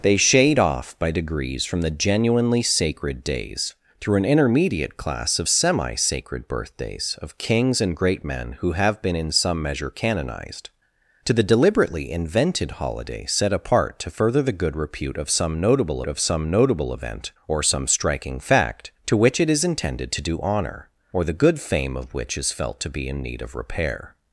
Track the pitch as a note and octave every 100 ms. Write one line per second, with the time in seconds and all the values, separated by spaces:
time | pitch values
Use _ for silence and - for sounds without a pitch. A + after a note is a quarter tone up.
0 | G3 G3+ - C3 C#3 C#3 F2+ B1+ - -
1 | D#2+ E2 D#2+ D#2 C2 B1+ - F2+ E2 D2+
2 | G2+ G#2 A#2 A#2+ A#2+ A#2+ A#2 - D#2+ -
3 | C#2+ B1+ C#2 C2 G1+ G1+ - - _ _
4 | - G2+ G2 D3+ C3 B2+ F#3 F2+ C2+ -
5 | - B1 - - E2 - E3+ D3 B1+ -
6 | - C2+ - C2 A#1+ B1 G#1+ - A1+ G1+
7 | - - E2 - - A2+ B2+ B2+ G2+ E2
8 | F#2 F#2+ D2 B1+ A#1+ A#1 F2+ E2+ G2+ G#2
9 | F#2+ E2+ D#2+ - F#2 E2 D2+ C#2 C#2 -
10 | A2+ G2+ C2 G1+ G1+ - - _ _ _
11 | _ _ - A#2 G2 A2+ F3+ G#3+ - E2
12 | C#2 E2+ E2 G2+ D#3+ - C#2+ B1+ C2 A1+
13 | A1+ A1 - - G2+ F#2+ - A#2 C#2 -
14 | - - A2 C3+ C3+ F2+ E2+ C#2+ D2+ -
15 | C2+ C#2 D2 - E2+ D#2+ G2 C3+ F2 C2
16 | C2 D2 - E2 D#2 F#2+ C3+ F2 B1+ B1
17 | B1 A1 - _ - D#2 - D2 C2 -
18 | E2 C#2 C2 B1+ - C3 B1+ - - _
19 | - A2 A#2 - D#3+ D3+ F3 D#3+ - B1+
20 | B1+ - D2 E2 F#2+ G#2 D#2+ - - _
21 | _ F#2 E2 E2+ D3+ D#3 - E2+ C2+ B1+
22 | B1+ C2+ A#1 - C#2 - B1+ - - C#2
23 | C2 C#2 B1 A#1 A#1 A#1 A1 - D2+ -
24 | - _ _